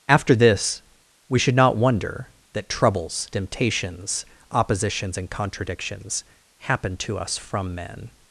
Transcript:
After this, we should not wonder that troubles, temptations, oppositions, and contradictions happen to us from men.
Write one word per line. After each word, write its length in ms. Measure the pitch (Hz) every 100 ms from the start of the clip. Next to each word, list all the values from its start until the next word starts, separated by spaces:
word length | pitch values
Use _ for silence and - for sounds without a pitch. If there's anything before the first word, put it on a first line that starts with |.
| -
After 280 | 147 -
this, 460 | 120 117 98 - - _ _ _ _ _
we 100 | 127
should 160 | -
not 220 | 127 131 110
wonder 500 | 127 113 - - - _ _
that 160 | 104 -
troubles, 580 | - 120 98 82 - -
temptations, 920 | 104 95 - 120 - 92 87 95 - - - _
oppositions, 680 | 120 - 101 107 - 98 92
and 120 | 92
contradictions 960 | - 101 - 98 90 - 101 101 - - _ _ _
happen 380 | - 127 101 92
to 200 | - 92
us 200 | 92 -
from 360 | - 104 92
men. 380 | 87 85 - 113 _ _